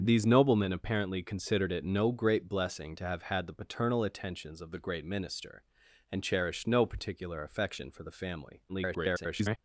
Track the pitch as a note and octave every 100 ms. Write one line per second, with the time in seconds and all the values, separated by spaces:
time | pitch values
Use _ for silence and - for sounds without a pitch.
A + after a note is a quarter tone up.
0 | G2+ A#2 G#2+ B2+ C#3 G#2+ G2 F2+ - G#2+
1 | G2 F#2 - F#2+ - G#2 F#2+ F2 D2+ G2
2 | A2+ B2 A2 G#2+ F2+ G2 F#2 - D#2 D#2+
3 | F2+ F2+ - F#2+ F2 E2+ E2+ - A#2+ A#2+
4 | G#2 - G2 F2+ D2+ D#2+ E2 E2+ - E2+
5 | D2+ G2+ F2 - - - _ _ _ _
6 | _ F#2+ - F#2+ F2 E2 - A#2+ A2+ -
7 | - F2+ F2+ D#2+ D2+ - G2+ - C2 -
8 | D#2+ - F#2 E2+ C2+ - _ F#2+ F#2 E2+
9 | F#2 F2+ E2+ - G2+ A2